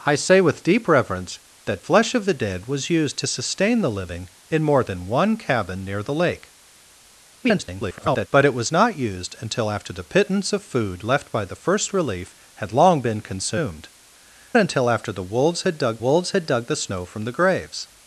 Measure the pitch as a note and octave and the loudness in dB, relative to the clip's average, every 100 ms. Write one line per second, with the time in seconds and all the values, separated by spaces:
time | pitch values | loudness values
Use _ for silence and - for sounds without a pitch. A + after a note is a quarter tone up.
0 | - C#3+ - F#3+ E3+ - - A3+ A3+ D3 | 2 0 6 6 6 2 0 0 4 2
1 | G#2 F#2 F2+ - - - - G2 - F3+ | 2 -6 -8 -14 -18 -10 -6 -6 2 2
2 | A3+ B3 G3 D3 G#2+ F#2 G#2+ C#3+ - E3 | 4 -2 -2 -2 -2 -4 -4 -6 0 0
3 | D3 - - - - - G3 A#3+ D#3+ G2+ | 0 -2 -6 -4 -6 0 2 2 0 -2
4 | F2+ F2 F2+ - - D#3+ D3+ C#3 G#2+ F2+ | -6 -10 -12 -18 -4 0 4 4 2 -4
5 | F#2 B2+ G3 A3 - B2 F2+ F#2 F#2+ G2+ | -2 0 2 0 0 0 0 -6 -6 -6
6 | G#2 D3 E3+ F#2+ - - - - - - | -4 -2 -2 -2 -12 -20 -20 -20 -20 -20
7 | - - - - A#3+ F#3+ - F#2 G2 - | -20 -20 -20 -4 0 0 -2 -6 -6 -4
8 | D#3+ B2 G2+ C#3 C#3+ B2+ A2+ E3 A#3 D#3 | -2 0 2 4 4 2 0 2 2 0
9 | A#2 F#2 F2 - A2+ - G#2+ G#2 - F#2 | -4 -4 -10 -10 -8 -2 -2 -4 -6 -12
10 | F2+ F#3 G3+ G3 F#3 G3+ - B2+ G#2 F2 | 0 0 2 0 -2 -4 -2 -2 -2 -4
11 | A2 C#3 - A#2+ F#2+ - - G3+ - G3 | 0 -2 0 -6 -6 -6 -2 0 0 -2
12 | C#3+ F#2 F#2 - - - G2+ A#2 F3+ D#3+ | -2 -4 -8 -16 -20 -12 -2 4 6 6
13 | A#2+ G#2+ - F#2+ - G#2+ G2 D#2 - - | 0 -2 -6 -8 -4 -2 -4 -8 -18 -20
14 | - - - - - A#3+ F#3+ D3 A#2+ A2+ | -20 -20 -20 -20 0 2 2 2 2 0
15 | - G2 F#2 A#2 D3+ F3 G3 D#3 C3 A2+ | -2 -8 -4 2 2 2 -4 0 -2 0
16 | A#2+ D#3 F#3 G3 D#3+ B2 A#2+ D3+ - F#2+ | 2 2 2 -2 0 -2 0 -6 -4 -6
17 | F2+ G#2+ A2 B2 F#3 D3+ D#2 - - - | -8 -8 -8 0 0 0 -4 -12 -14 -18